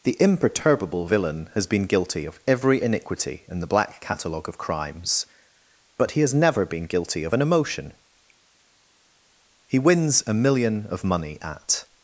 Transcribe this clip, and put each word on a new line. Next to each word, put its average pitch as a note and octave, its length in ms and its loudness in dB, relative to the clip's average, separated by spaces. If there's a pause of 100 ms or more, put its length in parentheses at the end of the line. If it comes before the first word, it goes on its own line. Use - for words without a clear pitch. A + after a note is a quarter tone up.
The - 160 -2
imperturbable C3+ 840 2
villain E2+ 520 0
has G2+ 120 -2
been G2+ 180 0
guilty F2+ 400 0
of D#2 220 -12
every C3 340 2
iniquity F#2 680 -4
in F2+ 100 -6
the E2+ 80 -6
black G#2 320 0
catalogue D#2+ 480 -6
of - 100 -12
crimes; D#2+ 680 -4 (720)
but A#2+ 140 0
he D3+ 80 -2
has C3+ 160 2
never D3 300 4
been E2 200 -6
guilty E2+ 380 -2
of D#2+ 100 0
an A#2+ 80 2
emotion. D3+ 540 0 (1700)
He C3 100 2
wins D#3+ 480 4
a A2 80 0
million A2+ 540 2
of - 160 -6
money E2 380 -2
at - 440 -6 (180)